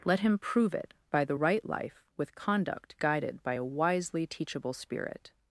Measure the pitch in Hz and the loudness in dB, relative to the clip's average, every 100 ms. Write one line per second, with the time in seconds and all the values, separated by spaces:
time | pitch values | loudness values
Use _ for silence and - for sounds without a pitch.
0 | 180 190 214 208 - 240 220 - - - | 2 2 4 2 2 2 2 0 -6 -16
1 | _ 147 147 143 151 214 - - - - | _ 0 2 2 2 2 -2 -6 -6 -12
2 | _ - 156 - - 208 180 - - - | _ -6 -6 -2 0 2 0 -4 -10 0
3 | 151 151 139 - - 123 127 139 165 180 | 2 2 -2 -4 -4 -2 -2 0 2 2
4 | 175 165 160 - 160 139 127 - - 117 | -2 -4 -4 -6 -6 -4 -4 -6 -8 -6
5 | - - - _ _ | -6 -10 -16 _ _